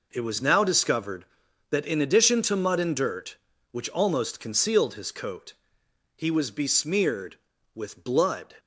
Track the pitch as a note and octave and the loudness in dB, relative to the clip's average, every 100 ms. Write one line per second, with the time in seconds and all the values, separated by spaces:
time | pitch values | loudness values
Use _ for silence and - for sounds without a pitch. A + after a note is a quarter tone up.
0 | _ B2+ A#2 G#2+ C3+ F3+ G3 E3+ - A#2+ | _ -6 -4 -2 2 4 4 2 2 -2
1 | G2+ F#2 - _ _ _ _ D3 D3 D#3 | -2 -10 -12 _ _ _ _ -4 0 -2
2 | C#3 G3+ A3+ A#3+ - G3 F#3 F3 E3+ C3 | 4 4 6 2 0 0 0 0 0 0
3 | C3 F#2 - - _ _ _ A#2+ - D#3+ | -2 -4 -12 -18 _ _ _ -8 -6 0
4 | G3+ C#3+ A2+ - A#2 G#2+ G#3+ G#3+ C3+ G#2+ | 0 0 -2 -6 -4 -2 2 4 2 -4
5 | F#2 - G#2+ F2+ - - _ _ _ _ | -12 -8 -8 -8 -14 -20 _ _ _ _
6 | _ _ D#3+ D#3 C3 G#2 C#3+ - D3 G3 | _ _ 0 0 -2 -4 0 0 0 0
7 | F3 G#2+ F#2 - _ _ _ A2+ G#2 - | 0 -2 -8 -16 _ _ _ -10 -10 -8
8 | A#2+ C3 F#3 G#2 D#2+ - | 0 2 2 -2 -10 -20